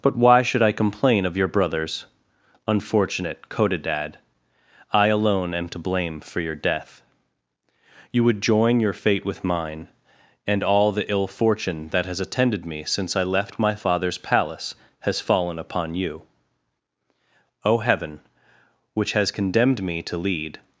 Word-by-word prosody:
But 140 - +2
why 125 +1 +8
should 125 -1 +2
I 110 - +6
complain 105 0 +2
of 90 0 -3
your 95 0 +3
brothers, 80 -5 -1 0.6
unfortunate 105 -2 -1
Codadad! 75 0 -1 0.8
I 105 0 +5
alone 105 -4 +2
am 85 0 -3
to - - -9
blame 85 -2 -3
for - - -7
your 80 -2 -3
death. 75 - -3 1.1
You 120 -1 +3
would 115 -4 +3
join 115 +2 +4
your 105 -3 +1
fate 100 +1 0
with 100 - -5
mine, 80 -3 -3 0.6
and 100 -1 +1
all 100 +1 +4
the 105 +1 -3
ill 100 -1 +1
fortune 95 -6 -1
that 90 +1 0
has 90 0 -5
attended 115 +1 0
me 75 -2 -7
since 95 +5 -1
I 95 - +2
left 95 +5 -2
my 105 -1 +2
father's 90 -3 -1
palace - - -1 0.3
has - - -1
fallen 85 -2 0
upon 80 0 -5
you. 90 +1 -4 1.4
O 110 +3 +4
Heaven! 80 -10 0 0.7
which 105 -1 -1
has 105 -2 +2
condemned 115 +4 +2
me 85 -3 -3
to 85 - -6
lead 85 -4 -3
95 Hz, 150 wpm, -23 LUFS, 85-105 Hz, 1.4 s, why